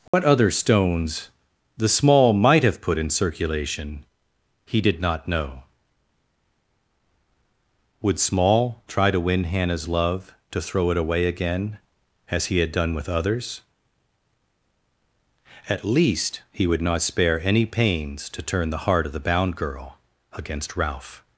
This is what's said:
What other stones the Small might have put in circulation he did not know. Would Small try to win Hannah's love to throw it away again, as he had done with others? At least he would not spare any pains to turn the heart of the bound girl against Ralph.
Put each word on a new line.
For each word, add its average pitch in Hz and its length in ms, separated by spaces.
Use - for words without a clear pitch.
What 180 200
other 127 260
stones 87 800
the 110 100
Small 139 460
might 127 300
have 107 180
put 82 160
in 80 120
circulation 78 960
he 113 160
did 95 180
not 82 280
know. 69 360
Would 95 180
Small 110 680
try 98 240
to 90 80
win 90 240
Hannah's 87 440
love 85 460
to 92 120
throw 87 280
it 87 80
away 85 280
again, 90 520
as 87 140
he 92 120
had 82 140
done 82 240
with 76 120
others? 95 540
At 101 160
least 120 560
he - 140
would 85 160
not 85 220
spare 82 380
any 104 260
pains 80 600
to - 120
turn 85 300
the 78 180
heart 85 180
of 73 60
the 76 80
bound 87 380
girl 67 420
against - 440
Ralph. 76 480